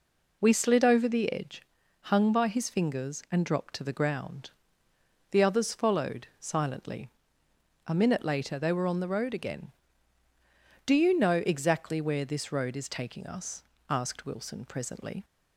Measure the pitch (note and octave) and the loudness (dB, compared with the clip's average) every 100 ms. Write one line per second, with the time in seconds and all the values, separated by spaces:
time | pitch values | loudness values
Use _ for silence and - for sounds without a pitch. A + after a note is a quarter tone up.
0 | _ _ _ _ G#3+ A3 - A#3+ B3 A#3 | _ _ _ _ 4 4 4 6 6 6
1 | A#3 A#3 G#3 - - - _ _ _ _ | 4 0 0 -4 -8 -16 _ _ _ _
2 | - G3+ G#3+ A3+ A#3 A#3 - - E3 C3+ | 2 4 4 4 2 -2 -2 0 0 -2
3 | C3+ D3+ - F3+ E3+ D#3 - - C#3 - | -6 -10 -2 -2 2 -2 -2 -10 -8 -2
4 | D3 C#3+ - C#3 - _ _ _ _ _ | -2 -2 -8 -12 -16 _ _ _ _ _
5 | _ _ _ G3+ G3 G#3 A3 - A3+ F#3 | _ _ _ 4 4 4 -2 0 2 2
6 | C3+ A#2+ - _ - D#3+ C#3+ C3 - A#2 | -2 -6 -14 _ -4 -2 -2 -4 -8 -10
7 | C#3 _ _ _ _ _ _ _ - E3 | -12 _ _ _ _ _ _ _ -4 2
8 | A#3+ A#3+ D#3 C#3+ C#3 C#3+ D#3 F3+ F3+ F3 | 2 2 0 -2 -4 -2 -2 0 0 -2
9 | F3+ G3 B3 A3+ G#2+ C#2+ - _ _ _ | -2 -2 -4 -6 -8 -10 -12 _ _ _
10 | _ _ _ _ _ _ _ _ - C#4+ | _ _ _ _ _ _ _ _ 2 4
11 | F4 F#4 F#3+ F3 - C#3+ D3+ D#3 - D#3+ | 4 4 4 2 0 0 2 0 0 -4
12 | D3+ D3 C#3 D3 - C#3+ B2+ C3+ C#3 - | 0 -2 -2 -6 -2 -2 -2 -6 -8 -8
13 | B2 - - F#3 - - _ _ _ C3+ | -8 -10 -12 -10 -10 -12 _ _ _ -4
14 | B2+ - - - - - A#2+ C3+ A#2+ - | -4 -8 -10 -10 -10 -12 -8 -8 -8 -10
15 | - - - _ _ | -10 -10 -14 _ _